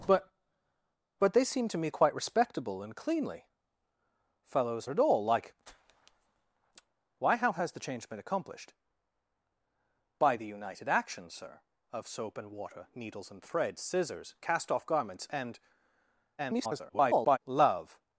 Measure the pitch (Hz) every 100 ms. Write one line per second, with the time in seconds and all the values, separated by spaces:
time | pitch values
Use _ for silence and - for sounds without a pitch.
0 | - 190 - _ _ _ _ _ _ _
1 | _ _ 196 233 262 269 233 175 160 -
2 | 151 131 - 220 240 - 113 95 104 -
3 | - 330 185 82 _ _ _ _ _ _
4 | _ _ _ _ _ 143 120 117 120 160
5 | 294 127 107 117 - _ - - _ _
6 | _ _ _ _ _ _ _ - _ _
7 | _ _ 131 226 240 170 170 127 - 123
8 | - 107 - 190 - - - _ _ _
9 | _ _ _ _ _ _ _ _ _ _
10 | _ _ 147 120 107 104 101 92 117 196
11 | 240 - 85 - - 71 _ _ _ 117
12 | - - 107 123 104 104 95 - 90 127
13 | 110 101 95 98 - 170 123 92 - 180
14 | 151 87 73 - - 165 - 123 - 156
15 | 110 92 - 147 120 110 _ _ _ _
16 | _ _ _ - 135 226 - 147 - 135
17 | 135 147 120 131 - 131 139 92 80 -
18 | _